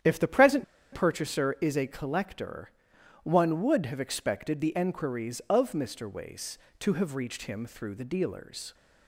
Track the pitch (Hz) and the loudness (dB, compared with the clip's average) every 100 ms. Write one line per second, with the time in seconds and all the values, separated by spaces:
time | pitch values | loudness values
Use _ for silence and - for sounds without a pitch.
0 | 160 - - - 269 277 - _ _ - | 2 2 0 8 8 8 -4 _ _ 0
1 | 175 - 151 - 139 139 160 143 135 - | 0 2 -4 0 0 0 0 0 -2 -6
2 | 139 165 196 - 95 73 87 _ _ _ | -4 -2 -4 -8 -10 -10 -14 _ _ _
3 | - - - 175 165 156 233 294 127 135 | -20 -12 4 4 6 2 4 2 2 -4
4 | 131 - - 101 - 151 156 180 180 170 | -6 -2 -2 -2 -2 0 0 0 -2 -2
5 | 147 120 113 123 - 214 254 160 131 - | -4 -4 -6 -8 2 2 2 -2 -4 -6
6 | 107 98 78 - - - - _ - 165 | -10 -10 -10 -12 -12 -14 -20 _ -2 0
7 | 185 135 123 - - 104 117 - 110 101 | -2 -4 -6 -8 -8 -8 -10 -8 -8 -8
8 | 127 185 156 - - - - - _ _ | -6 -2 -2 -4 -14 -14 -14 -18 _ _